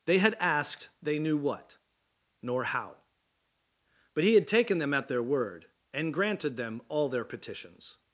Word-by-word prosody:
They 175 +3 +6
had 220 +3 +5
asked 150 -4 +1
they 150 -1 -1
knew 155 -1 +1
what, 145 0 -5 0.6
nor 125 +1 -2
how; - - -3 1.2
but 155 - +1
He 220 +3 +6
had 210 - +7
taken 220 -4 +4
them 145 -3 0
at 135 - +1
their 125 -3 0
word, 130 +1 -2 0.3
and 155 +2 -2
granted 195 -4 0
them 115 -1 -6
all 150 -1 0
their 125 -3 -2
petitions. - - -10
150 Hz, 160 wpm, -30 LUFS, 135-180 Hz, 1.2 s, had